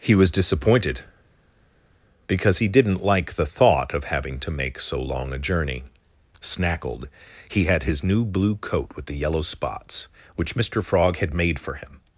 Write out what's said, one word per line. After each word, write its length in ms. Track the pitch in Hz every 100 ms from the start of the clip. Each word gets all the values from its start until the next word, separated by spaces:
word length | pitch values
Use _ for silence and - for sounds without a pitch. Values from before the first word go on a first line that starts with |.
He 120 | -
was 160 | 101 92
disappointed, 680 | 98 - - 110 120 73 62 - _ _ _ _ _ _ _ _ _ _ _ -
because 320 | 95 104 90
he 80 | 107
didn't 340 | 123 110 92
like 320 | 98 98 -
the 120 | - 73
thought 460 | - 123 71 65
of 120 | 71
having 340 | - 73 65 65
to 140 | 85
make 260 | 73 67 -
so 240 | - 65
long 320 | 65 65 65
a 40 | 67
journey. 440 | 69 87 73 65 67 _ _ _ _ _
Snackled, 680 | - - 87 85 69 58 65 _ - - -
he 140 | 104
had 180 | 87 85
his 220 | - 76
new 200 | 92 104
blue 300 | 117 95 101
coat 380 | 104 - 85 -
with 120 | - 71
the 100 | 73
yellow 260 | 73 80
spots, 640 | 80 - 67 - - - - - - -
which 200 | - -
Mister 260 | 113 113
Frog 360 | - 95 90 87
had 160 | 90
made 260 | 78 87 78
for 180 | - -
him. 240 | - 69 _